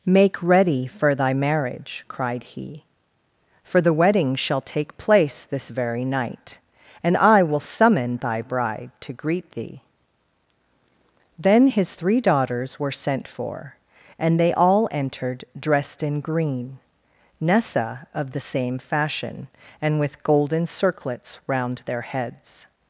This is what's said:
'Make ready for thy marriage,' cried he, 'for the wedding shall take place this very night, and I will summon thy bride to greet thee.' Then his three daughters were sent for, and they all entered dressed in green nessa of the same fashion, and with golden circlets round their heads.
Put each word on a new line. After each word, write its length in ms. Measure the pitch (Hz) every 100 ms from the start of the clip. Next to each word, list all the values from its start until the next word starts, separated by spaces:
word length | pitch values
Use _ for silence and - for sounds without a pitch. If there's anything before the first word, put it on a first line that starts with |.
'Make 380 | - 190 196 -
ready 460 | 170 180 185 131 127
for 260 | - 147
thy 200 | 135 131
marriage,' 720 | 135 139 156 127 135 - - -
cried 340 | - 123 123
he, 420 | - - 131 147 _ _ _ _ _ _ _ _
'for 180 | _ 180
the 120 | 165
wedding 400 | 156 180 208 135
shall 280 | 131 - 139
take 360 | - 151 147 -
place 460 | - 214 147 -
this 260 | - 139 -
very 360 | 123 120 117
night, 540 | 131 135 117 - - - _ _ _ -
and 120 | 170
I 280 | 180 208 214
will 160 | 170 147
summon 580 | - - 226 175 120 123
thy 240 | 127 113
bride 480 | 113 127 117 110 123 _
to 120 | -
greet 380 | 120 151 175 -
thee.' 320 | - 110 - _ _ _ _ _ _ _ _ _ _ _ _ _ _ _ -
Then 300 | 190 220
his 300 | 269 220 180
three 280 | - 170 240
daughters 580 | 214 147 127 123 127 -
were 140 | 143
sent 340 | - - 135 -
for, 520 | - 110 98 135 _ _ _ - -
and 200 | 165 165
they 140 | 170
all 380 | - 180 196 226
entered 540 | 151 135 - 127 127 - 147
dressed 460 | 151 143 139 -
in 160 | 151 147
green 600 | 143 160 156 127 123 135 _ _ _ _ _ _
nessa 680 | 160 214 - 131 113 123 151
of 180 | - 135
the 80 | 135
same 380 | - 135 123 127
fashion, 680 | - 151 151 - - 113 135 _ - _
and 180 | 151 151
with 240 | 147 -
golden 420 | - 147 143 160 170
circlets 760 | - 190 - 135 123 - - -
round 340 | 131 123 123 -
their 160 | 123
heads. 680 | - 131 120 135 _ - - _